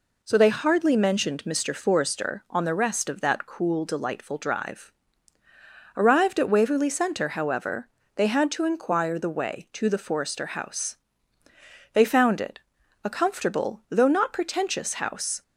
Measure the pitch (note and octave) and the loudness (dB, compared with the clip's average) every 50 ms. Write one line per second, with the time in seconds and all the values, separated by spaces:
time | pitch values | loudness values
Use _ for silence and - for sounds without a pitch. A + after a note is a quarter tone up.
0 | _ _ _ _ _ - A3+ G#3 A3 G#3+ G#3+ - - D4+ E4 F4 E4 D#4+ C4+ A3 | _ _ _ _ _ 0 6 6 6 6 6 2 2 2 2 4 4 4 4 4
1 | G3+ F#3+ F#3+ G3+ - E3+ C#3+ C3+ - E3 D#3+ - - - C#3+ - - G3+ F#3+ E3 | 4 2 2 0 -2 -4 -4 -6 -6 -4 -4 -4 -4 -4 -6 -2 2 2 4 4
2 | C#3+ - - - - - - G3+ _ _ - F3 E3+ E3 D#3+ F#3 A#3 A3 G3+ - | 2 0 -4 -4 -4 -6 -6 -8 _ _ -2 -2 0 0 0 0 -2 -2 -2 -4
3 | - - C#3 - - C#3+ B2+ - - - - - F3 E3+ E3 D#3+ D#3+ D3+ D#3 C#3+ | -4 -6 -6 -2 0 0 0 0 -2 -16 -6 -2 -2 0 0 -2 -2 -4 -4 -4
4 | C#3+ B2 - - - - C#3+ D3 - D#3 A#2+ F2+ - - - - - - _ _ | -4 -6 -6 -8 -8 -10 -10 -6 -4 -4 -4 -4 -4 -8 -10 -14 -18 -20 _ _
5 | _ _ _ _ _ _ _ _ _ _ _ - - - - - - - _ - | _ _ _ _ _ _ _ _ _ _ _ -20 -20 -20 -20 -20 -20 -12 _ 2
6 | G3+ A3+ C4 D#4 F#4+ F#4+ - - C#4 - G#3 G#3 A3 A#3 D4 C#4 C#4+ C#4+ C4+ - | 4 6 6 6 4 2 2 0 0 2 4 2 4 2 2 0 0 -2 0 -2
7 | E4+ F#4 E4 - - D3+ - D#3+ D#3 D3 C3+ B2 - F#2+ F#2+ - - _ _ _ | -2 -2 -2 -4 -4 -4 -2 -4 -2 -2 -2 -2 -2 -4 -6 -6 -10 _ _ _
8 | _ _ _ - G#3 G#3+ A3+ C#4 D4+ C#4+ - - D#4+ D#4+ E4 E4 - - F3 E3+ | _ _ _ 0 0 2 2 2 0 0 0 -2 -2 -2 -2 -4 -2 -2 0 0
9 | E3 E3 E3 E3+ F3 E3+ D#3 D#3+ C3+ G2 - - - _ - - A3 G#3+ G3 F#3+ | 0 -2 -2 -2 -4 -4 -2 -2 -4 -4 -6 -8 -14 _ -8 -2 0 0 0 -2
10 | - - A#3 D3+ C#3 - - - D3 - - - - - - - - - - _ | -2 -4 -4 -2 -2 -4 -6 -8 -8 -8 -8 -8 -10 -8 -8 -8 -8 -8 -10 _
11 | _ _ _ _ _ _ _ _ _ _ _ _ - - - - - _ _ G#3 | _ _ _ _ _ _ _ _ _ _ _ _ -20 -20 -20 -20 -20 _ _ 4
12 | A3+ A3 - B3+ B3+ A#3 G3+ F#3+ G3+ - - - _ _ _ _ _ _ _ _ | 4 6 6 4 4 4 2 -2 -4 -8 -10 -18 _ _ _ _ _ _ _ _
13 | - G#3 - - E4+ F#4+ G4+ - - F3 - - - - - - _ _ - G#3 | -10 -8 -2 0 -2 -2 0 -2 -4 -2 -2 -2 -4 -4 -6 -10 _ _ 2 4
14 | B3+ C4+ D4+ F#4 A4 - - - E4+ E4+ - F4+ F#4+ F#4+ - - - - - - | 4 4 4 2 2 0 -2 -6 -6 -4 -2 -4 -2 -2 -4 -6 -6 -6 -6 -6
15 | - - - - - - - - _ _ _ | -6 -6 -6 -6 -6 -6 -6 -8 _ _ _